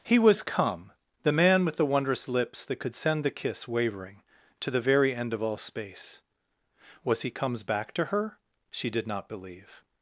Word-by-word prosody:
He 240 +1 +5
was 215 -2 +7
come, 100 - -2 0.3
the 150 - +4
man 180 +4 +6
with 160 -1 -2
the 155 - +3
wondrous 135 -2 0
lips 125 -1 -1
that - - -5
could 125 -3 -5
send 155 +2 +1
the 145 - +2
kiss - - -5
wavering 105 -5 -3 0.4
to - - -2
the 130 - +1
very 135 +1 +4
end 120 -1 -4
of 110 - -5
all 110 -1 -2
space. 100 -4 -9 0.8
Was - - +1
he - - -3
comes 125 -5 -3
back 105 +1 -3
to 170 - 0
her? 210 +3 -2 0.3
She 120 - -2
did 115 0 -2
not 100 -3 -6
believe. 95 -2 -14
125 Hz, 190 wpm, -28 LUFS, 110-150 Hz, 0.8 s, was